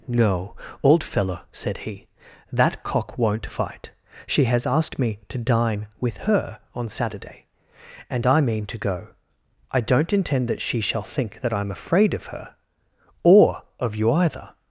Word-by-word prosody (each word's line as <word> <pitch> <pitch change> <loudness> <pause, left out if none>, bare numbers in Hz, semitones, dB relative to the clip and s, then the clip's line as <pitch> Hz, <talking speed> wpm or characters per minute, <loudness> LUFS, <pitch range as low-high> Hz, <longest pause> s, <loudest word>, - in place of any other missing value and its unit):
"No, 105 -7 +1 0.3
old 150 +3 +6
fellow," 90 -3 -2
said - - -4
he; - - -9 0.4
"that - - +2
cock - - -3
won't 110 -2 0
fight. - - -6 0.4
She 140 - +4
has 120 0 +1
asked 155 +4 +1
me 110 -5 -1
to - - -6
dine 115 -3 0
with 120 -5 -3
her 200 - 0
on 120 -2 -5
Saturday, 105 -2 -4 0.6
and 120 -1 -3
I 130 +5 +5
mean 110 -6 -1
to 115 - -7
go. 95 -4 -4 0.6
I 130 - +2
don't 130 - +1
intend 145 -11 +1
that - - -3
she 115 - -1
shall 110 0 0
think 130 -3 -5
that 120 -3 -1
I'm 100 -1 -2
afraid 175 - +2
of - - -6
her, - - -12 0.7
or 190 +5 +8 0.2
of 115 -4 -2
you 110 +2 +2
either." 170 +2 0
120 Hz, 165 wpm, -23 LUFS, 105-135 Hz, 0.7 s, or